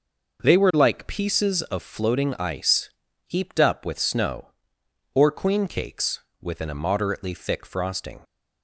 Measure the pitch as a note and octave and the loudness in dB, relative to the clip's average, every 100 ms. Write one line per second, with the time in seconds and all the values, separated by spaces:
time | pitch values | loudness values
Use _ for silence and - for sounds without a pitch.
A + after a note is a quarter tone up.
0 | _ _ _ _ B2 F3+ G3 D#3 C3 - | _ _ _ _ 4 4 4 6 4 2
1 | - - G3+ - G3+ F#3 - F2+ - - | -8 -4 -2 0 0 -2 -4 -6 -6 -2
2 | A2 B2 C#3+ - F2+ C#2 - - - _ | 0 2 -2 -2 -6 -4 0 -2 -2 _
3 | _ _ _ F3+ F#3 - C#3 E2+ F2 - | _ _ _ -4 -2 4 4 2 -6 -4
4 | - A#2+ F2+ A#1+ - _ _ _ _ _ | -2 0 -2 -4 -14 _ _ _ _ _
5 | _ - D3 - F#3+ G#3 G3 - A2 - | _ 2 2 2 -2 0 -2 -4 -6 -6
6 | - - _ _ E2+ D#2+ D#2 C#2+ E2 G2+ | -8 -8 _ _ -8 -6 -6 -4 -2 0
7 | G2+ G2+ F#2 F2 - F2 - F#2+ F#2 F#2 | -2 -4 -6 -8 -6 -6 -6 -4 -4 -6
8 | - A1 - _ _ _ | -10 -14 -20 _ _ _